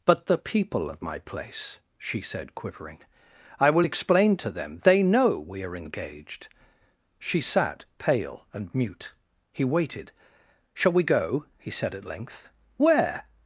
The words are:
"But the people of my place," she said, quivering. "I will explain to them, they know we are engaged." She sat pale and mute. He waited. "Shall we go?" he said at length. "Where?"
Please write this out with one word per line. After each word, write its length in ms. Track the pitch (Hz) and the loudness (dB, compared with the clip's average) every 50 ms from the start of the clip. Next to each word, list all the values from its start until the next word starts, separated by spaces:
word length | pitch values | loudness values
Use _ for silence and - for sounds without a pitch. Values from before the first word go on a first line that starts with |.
| _ | _
"But 200 | - 170 - _ | 4 2 2 _
the 120 | - 185 | -2 -2
people 540 | 160 _ - - 220 196 - - 110 78 78 | 0 _ -2 -2 -2 -2 0 -2 -4 -4 -4
of 140 | 78 - | -6 -8
my 160 | 87 82 78 80 | -8 -8 -8 -10
place," 600 | _ - - 80 76 - - - - - - _ _ _ _ _ | _ -12 -12 -12 -12 -12 -14 -14 -14 -14 -16 _ _ _ _ _
she 220 | - - - 107 | -10 -8 -8 -8
said, 340 | 92 - - 90 73 - _ | -8 -8 -10 -10 -12 -12 _
quivering. 460 | - - 98 - - 80 78 80 - - _ _ _ _ _ _ - - - - - | -10 -10 -10 -10 -10 -16 -16 -16 -18 -20 _ _ _ _ _ _ -20 -20 -20 -2 4
"I 100 | 135 147 | 4 6
will 160 | 156 165 | 6 4
explain 540 | 175 147 - - - - 180 185 208 214 196 | 2 2 -2 -6 2 4 4 6 6 4 2
to 140 | 170 - 107 | 2 -2 -8
them, 260 | 80 85 73 76 78 87 - | -6 -6 -8 -8 -12 4 4
they 180 | 185 185 196 | 6 6 6
know 360 | 196 185 202 254 262 220 - 76 | 6 4 4 4 4 2 0 -2
we 260 | 76 82 95 98 95 | -6 -10 -10 -8 -8
are 100 | 90 90 | -6 -8
engaged." 760 | 87 82 73 - - 85 73 73 76 78 - - - - - _ _ _ _ _ _ _ _ _ _ _ _ _ _ | -8 -10 -10 -10 -10 -10 -10 -12 -16 -18 -18 -18 -20 -20 -20 _ _ _ _ _ _ _ _ _ _ _ _ _ _
She 220 | - - - 170 | -8 -4 -4 -2
sat 460 | - - - 196 151 82 69 - - _ _ | -2 0 0 0 0 0 -6 -12 -20 _ _
pale 500 | _ - - 139 113 80 65 60 - _ _ | _ 0 0 0 0 0 -6 -10 -16 _ _
and 220 | - 104 104 87 - | -10 -10 -10 -4 -2
mute. 400 | 131 123 98 - _ - - _ _ _ _ _ _ _ _ | -2 -2 -2 -4 _ -18 -20 _ _ _ _ _ _ _ _
He 120 | _ - 135 | _ -2 -2
waited. 480 | 127 143 170 165 - - - - - _ _ _ _ _ _ _ _ _ _ _ _ _ | 0 0 0 -2 -4 -8 -14 -14 -16 _ _ _ _ _ _ _ _ _ _ _ _ _
"Shall 180 | - - 185 | 2 2 4
we 100 | 170 180 | 4 4
go?" 440 | 170 - 151 117 85 80 113 151 - _ _ _ | 4 4 2 2 2 0 -2 -4 -4 _ _ _
he 120 | - 107 | -12 -10
said 240 | - - 123 98 - | -6 -4 -4 -4 -6
at 100 | 98 98 | -8 -10
length. 460 | 92 80 87 117 - - - - - _ _ _ _ _ | -12 -10 -10 -12 -14 -14 -20 -20 -20 _ _ _ _ _
"Where?" 480 | - 277 330 320 277 127 78 - - - _ _ _ _ | 2 4 4 4 4 2 0 -4 -8 -14 _ _ _ _